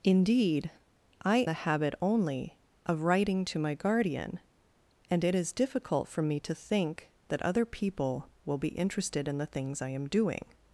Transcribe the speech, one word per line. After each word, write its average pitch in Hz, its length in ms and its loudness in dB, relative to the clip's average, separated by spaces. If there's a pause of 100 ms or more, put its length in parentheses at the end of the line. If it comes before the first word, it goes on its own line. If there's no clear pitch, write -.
Indeed, 185 680 4 (520)
I 208 220 4
the 160 60 0
habit 151 480 0
only 175 580 0 (280)
of 160 160 0
writing 190 440 2
to - 120 -4
my 151 160 0
guardian, 190 680 -2 (720)
and 175 140 2
it 180 100 2
is 180 180 0
difficult 240 560 -2
for - 140 -4
me 151 180 0
to 160 140 -6
think 170 560 -2 (180)
that - 140 -4
other 226 240 2
people 139 640 -4 (160)
will 143 120 -2
be 156 100 -2
interested 170 600 -2
in 143 100 -2
the 147 80 -2
things 139 360 -6
I 131 80 -4
am 139 180 -6
doing. 190 380 0 (280)